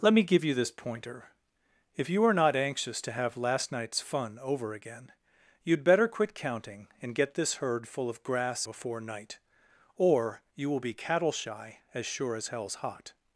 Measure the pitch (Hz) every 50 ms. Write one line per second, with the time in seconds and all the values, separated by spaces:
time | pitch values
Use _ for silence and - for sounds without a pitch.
0 | - 214 220 226 196 170 185 170 151 156 135 123 120 - - - - 123 113 113
1 | - 120 123 123 - - _ _ _ _ _ _ _ _ _ _ _ _ _ -
2 | 135 139 180 202 226 233 208 175 160 151 135 135 139 139 135 - - 127 113 -
3 | - 131 110 120 123 120 - 123 120 120 131 131 - - 139 120 113 110 - -
4 | - - - 143 123 110 104 120 135 131 143 135 117 107 107 104 - 113 117 120
5 | 127 - _ _ _ _ _ _ _ _ _ _ _ 165 165 151 139 170 180 196
6 | 226 226 - - 214 214 - - - 139 120 113 - 113 101 101 101 _ _ _
7 | - 123 117 139 143 139 _ - 160 - - - 147 127 120 117 113 - - 143
8 | 127 120 113 - _ - 127 123 123 123 123 - - 113 107 - - 123 117 113
9 | 110 110 110 104 107 _ - _ _ _ _ _ _ _ _ _ _ _ _ -
10 | 180 180 156 123 117 113 101 - _ _ _ - 139 143 147 131 123 120 107 -
11 | - - 165 170 170 156 - - - 120 107 107 110 110 - _ _ _ - 127
12 | 117 - - - 139 123 113 110 107 - 127 117 104 98 - - - 120 98 -
13 | _ - _ _ _ _ _